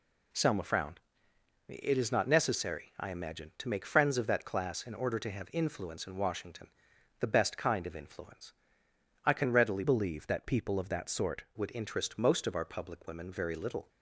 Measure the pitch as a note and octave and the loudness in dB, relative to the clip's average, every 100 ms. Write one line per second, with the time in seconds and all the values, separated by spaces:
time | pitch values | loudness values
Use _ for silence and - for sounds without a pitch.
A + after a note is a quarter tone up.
0 | _ _ _ - C#3 G#2 - G2 D2 - | _ _ _ 2 4 4 2 0 0 -10
1 | _ _ _ _ _ _ - - - C3 | _ _ _ _ _ _ -14 -6 2 2
2 | A#2 A#2 A2+ D#3+ D3 A#2+ F#2 D#2 - - | 4 2 6 4 4 -2 -2 -4 -8 -8
3 | G2 F2 E2 D#2+ D#2 - B2+ G2+ - D#3 | -6 -4 -6 -8 -12 -8 -4 -2 4 6
4 | D3 B2+ A2 G2+ - G2+ F#2 F2 - A2 | 6 4 2 0 0 -2 -2 -4 -8 -4
5 | B2+ A2+ A2 G2 F#2+ E3 D#3+ - F2+ E2 | -2 0 -4 -6 -4 -2 -2 -2 -8 -6
6 | - F#2 G2 E2+ F2 - - _ _ _ | -8 0 0 0 -10 -14 -18 _ _ _
7 | _ _ A#2 A2+ G2+ - C3+ G#2+ E2+ D#2 | _ _ 4 4 4 0 0 2 -2 -8
8 | D2 - - - - _ _ _ _ _ | -12 -14 -14 -16 -20 _ _ _ _ _
9 | _ _ - C#3+ C3 A#2+ A2 G2 D3 B2 | _ _ -2 0 4 4 4 2 2 2
10 | G2 D2+ - F#2 - A#2 - G2 F#2+ F2 | 2 -4 -2 -4 0 -2 0 -2 -2 -4
11 | - - F#2 - - - G2+ A#2+ G#2+ - | -4 -2 -2 -2 -10 -6 -6 -4 -4 -4
12 | - - A#2+ E3 A2+ F2 E2 - E2 F2 | -4 2 2 4 0 -2 -4 -6 -8 -10
13 | - E2 F2+ F#2+ E2+ D#2+ G2+ D#2+ - _ | -10 -8 -8 -4 -2 -2 -4 -6 -10 _